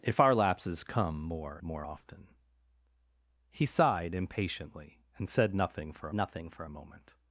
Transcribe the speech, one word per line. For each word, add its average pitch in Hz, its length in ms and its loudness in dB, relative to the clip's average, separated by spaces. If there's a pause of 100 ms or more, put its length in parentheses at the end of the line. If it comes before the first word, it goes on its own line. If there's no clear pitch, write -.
"If - 160 2
our 135 140 8
lapses 95 500 2
come 80 380 0
more 78 400 -6
more 78 240 -6
often?" - 440 -12 (1200)
He - 160 -2
sighed 92 480 2
impatiently, 87 880 -6 (140)
and 98 100 -4
said 107 280 2
nothing 85 380 -2
for - 220 -10
nothing 90 360 -4
for 80 160 -12
a 76 40 -12
moment. 73 460 -16 (160)